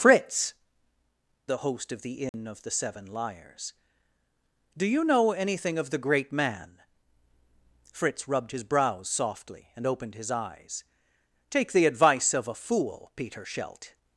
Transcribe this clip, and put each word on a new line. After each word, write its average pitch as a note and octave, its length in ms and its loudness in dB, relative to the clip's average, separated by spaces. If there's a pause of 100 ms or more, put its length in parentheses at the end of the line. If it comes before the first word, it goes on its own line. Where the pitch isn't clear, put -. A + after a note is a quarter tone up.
"Fritz," - 540 6 (920)
the C3 120 -2
host C3 340 -4
of G#2+ 80 -8
the B2+ 240 -8
inn A2+ 220 -8
of G#2+ 160 -12
The A2+ 80 -8
Seven G#2 340 -4
Liars, G2+ 720 -10 (1000)
"do F3 120 -2
you C#4+ 180 2
know A#3+ 280 4
anything F#3 440 -2
of C#3 140 -4
the D3+ 80 -2
great C#3 340 0
man?" G2 480 -4 (1120)
Fritz - 340 -2
rubbed C3 260 -2
his B2 120 -8
brows A2 460 0
softly - 680 -6
and A#2+ 100 -6
opened B2+ 300 -4
his A2 160 -8
eyes. G#2+ 540 -8 (640)
"Take - 240 0
the F3 120 8
advice C#3 480 6
of B2+ 140 -2
a A2+ 60 -8
fool, - 600 -4
Peter A2 280 -10
Schelt. - 480 -10 (240)